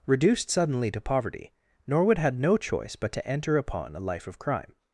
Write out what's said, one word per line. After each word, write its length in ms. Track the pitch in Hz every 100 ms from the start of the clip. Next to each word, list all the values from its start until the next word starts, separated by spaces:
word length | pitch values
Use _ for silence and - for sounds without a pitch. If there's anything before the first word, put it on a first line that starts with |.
| -
Reduced 420 | 135 170 233 -
suddenly 400 | 185 165 123 117
to 100 | 107
poverty, 520 | - 135 113 - - _ _ _
Norwood 320 | - 147 196 190
had 220 | 156 127
no 180 | 147 214
choice 380 | - 73 104
but 180 | - 107
to 140 | - -
enter 320 | 143 151 151
upon 360 | - 95 65
a 60 | 76
life 260 | 95 87 95
of 120 | -
crime. 340 | - 120 - _ _